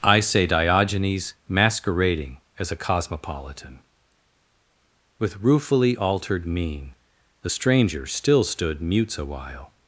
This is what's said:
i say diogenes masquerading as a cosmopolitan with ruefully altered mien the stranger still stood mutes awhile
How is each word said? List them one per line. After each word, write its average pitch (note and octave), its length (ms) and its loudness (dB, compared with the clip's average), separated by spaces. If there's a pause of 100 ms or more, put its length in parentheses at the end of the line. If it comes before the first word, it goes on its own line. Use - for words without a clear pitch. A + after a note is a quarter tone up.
i G#2 160 6
say G#2 280 2
diogenes F#2+ 880 0 (120)
masquerading F#2 920 0 (180)
as F#2 140 -6
a E2 40 -4
cosmopolitan D2 1040 -6 (1400)
with G2+ 220 -4
ruefully B2+ 540 4
altered F#2+ 520 -2
mien D#2 480 -6 (480)
the - 60 -4
stranger A2 600 2
still C#3 360 2
stood D#2+ 380 -4
mutes G#2 380 -2
awhile C2+ 540 -12 (140)